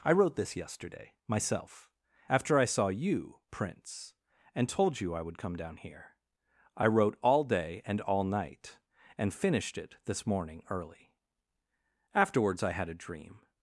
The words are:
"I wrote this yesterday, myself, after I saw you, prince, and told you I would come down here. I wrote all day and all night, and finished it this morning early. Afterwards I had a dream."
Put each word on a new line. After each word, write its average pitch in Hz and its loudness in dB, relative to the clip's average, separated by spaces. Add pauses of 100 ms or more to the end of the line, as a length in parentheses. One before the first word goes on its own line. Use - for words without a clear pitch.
"I 147 4
wrote 180 6
this - -4
yesterday, - -10 (140)
myself, - -2 (380)
after 131 2
I 131 6
saw 104 2
you, 107 -4 (100)
prince, - -10 (400)
and 123 0
told 185 0
you 87 -2
I 82 -4
would 82 -8
come 90 -6
down 80 -10
here. - -18 (640)
I 107 2
wrote 110 6
all 139 6
day 90 -2
and 104 -2
all 98 2
night, 95 -4 (380)
and 98 0
finished - 0
it 82 -12
this - -4
morning 85 -2
early. 85 -8 (1000)
Afterwards 110 2
I 92 0
had 85 -4
a 82 -8
dream." 82 -14 (180)